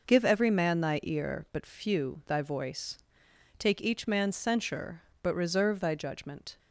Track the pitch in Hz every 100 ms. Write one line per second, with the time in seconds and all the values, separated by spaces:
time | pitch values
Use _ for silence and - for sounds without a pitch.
0 | - 247 233 208 233 196 175 170 160 151
1 | - 151 143 135 151 151 - - 214 185
2 | 135 151 - 151 147 143 131 - - -
3 | _ _ _ _ _ _ 214 185 214 233
4 | - 202 202 190 233 233 - - - 165
5 | _ _ 175 175 170 185 208 202 170 156
6 | 147 - - 143 - - _